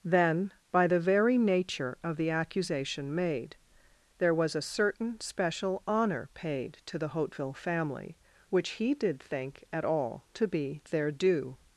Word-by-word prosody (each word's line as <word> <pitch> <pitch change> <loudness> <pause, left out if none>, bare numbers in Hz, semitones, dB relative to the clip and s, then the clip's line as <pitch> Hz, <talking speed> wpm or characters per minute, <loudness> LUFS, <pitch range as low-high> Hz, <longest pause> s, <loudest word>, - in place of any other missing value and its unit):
Then, 175 +1 +4 0.2
by 180 0 +6
the 175 0 +4
very 205 +8 +5
nature 180 - +2
of 165 -1 -3
the 165 0 0
accusation 160 -4 -2
made, 175 -3 -2 0.6
there 170 -2 +5
was 160 -1 +1
a 155 - -1
certain 225 +7 0
special 190 +1 -2
honour 215 -3 +1
paid 145 -8 -5
to 170 - -6
the 160 -1 -2
Hauteville 150 -3 -4
family 160 0 -4 0.3
which 180 -2 +2
he 240 +5 0
did 165 - -1
think 135 -1 -7
at 160 -1 -2
all 155 -2 -1
to 220 -2 +1
be 150 -4 -3
their 150 -2 +1
due. 140 -6 +1
165 Hz, 155 wpm, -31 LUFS, 150-190 Hz, 0.6 s, by